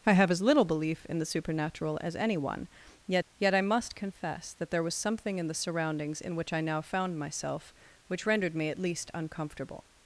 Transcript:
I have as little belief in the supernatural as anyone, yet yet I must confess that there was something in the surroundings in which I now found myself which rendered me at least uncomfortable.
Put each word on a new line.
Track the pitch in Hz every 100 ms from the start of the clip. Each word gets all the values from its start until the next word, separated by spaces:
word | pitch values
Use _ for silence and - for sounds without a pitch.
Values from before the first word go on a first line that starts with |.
I | -
have | 185 190
as | 175
little | 214 302
belief | 175 156 156 160
in | - 170
the | 156
supernatural | 165 156 160 151 - 156 151
as | 170
anyone, | 165 226 185 139 - - - - -
yet | - 185 - _
yet | 196
I | 190
must | 196 233 -
confess | - 196 - 170 - - -
that | 165
there | 170
was | 165
something | - 214 220 214 190
in |
the | 160
surroundings | 160 - 165 160 156 147 151
in | -
which | 165 160
I | 165
now | 160 156
found | - 185 185 160
myself | 147 - 147 143 - - - - _
which | 180
rendered | 214 214 185
me | 160 156
at | 151
least | 185 165 -
uncomfortable. | 170 156 - 151 - 135 - - _